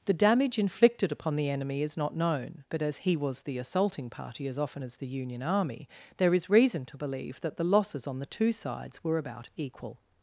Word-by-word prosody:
The 195 - +4
damage 230 - +5
inflicted 210 -1 +4
upon 150 0 -2
the 145 -1 0
enemy 140 +1 -2
is 150 0 -4
not 150 0 -2
known, 160 -2 -1
but 160 - -3
as 150 -1 -1
he 180 -2 +2
was 140 -3 -3
the 140 -3 -5
assaulting 150 0 -1
party 125 +3 -8
as 130 0 -6
often 140 -2 -3
as 125 -1 -8
the 135 - -8
Union 125 -1 -6
army, 170 -7 -1 0.3
there 180 -2 +5
is 180 0 +2
reason 215 - +6
to 130 - -15
believe 135 -2 -6
that 160 - -4
the 170 - -1
losses 195 - +2
on 130 -2 -5
the 140 - -5
two 225 +10 +1
sides 220 -2 -7
were 160 -1 +1
about 120 -6 -7
equal. 140 -5 -8
150 Hz, 215 wpm, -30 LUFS, 135-185 Hz, 0.3 s, reason